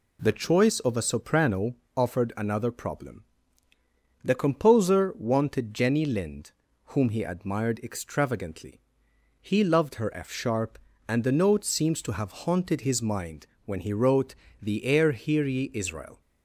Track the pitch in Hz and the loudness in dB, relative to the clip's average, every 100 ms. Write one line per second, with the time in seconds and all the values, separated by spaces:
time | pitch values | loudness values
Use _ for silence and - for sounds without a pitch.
0 | _ _ 110 - - 170 220 - 127 117 | _ _ -2 -2 0 4 4 2 -2 -2
1 | - 117 - 156 147 95 110 123 _ - | -2 -4 0 2 2 0 -4 -6 _ -2
2 | 123 127 117 - 104 107 117 117 90 78 | -2 0 -2 -2 -2 -2 -2 -4 -8 -8
3 | 71 57 _ _ _ _ _ _ _ _ | -14 -18 _ _ _ _ _ _ _ _
4 | _ _ - 131 143 131 214 233 180 196 | _ _ -2 0 0 4 6 6 6 4
5 | 190 - 110 135 143 - 113 107 123 147 | 2 -2 0 2 2 -2 -6 0 2 2
6 | 151 107 80 71 - _ _ _ - 143 | 0 -2 -4 -10 -18 _ _ _ -4 0
7 | 127 110 90 90 95 101 113 117 - - | 2 0 -4 -6 -4 -2 -2 -2 -8 -12
8 | - - 143 107 90 - 65 - _ _ | -6 -2 -2 -2 -6 -12 -18 -20 _ _
9 | _ _ _ _ - 202 190 160 147 - | _ _ _ _ -2 2 4 2 0 -4
10 | 110 87 85 - 123 113 113 - _ _ | -6 -6 -12 -6 -2 -2 -2 -8 _ _
11 | - 117 120 143 196 208 - - 156 160 | -4 -2 2 2 4 2 0 -2 0 -2
12 | - 92 104 - - 180 180 156 135 120 | -4 -6 -6 -6 0 0 0 -2 0 -2
13 | 110 104 85 78 - _ - 98 104 104 | -2 -2 -4 -12 -20 _ -8 -6 -4 2
14 | 127 135 131 - - _ 104 104 123 147 | 4 4 0 -10 -20 _ -4 -2 2 2
15 | 160 117 - 151 139 131 135 110 87 78 | 2 0 -2 0 0 -2 -4 -4 -6 -8
16 | - - _ _ | -14 -20 _ _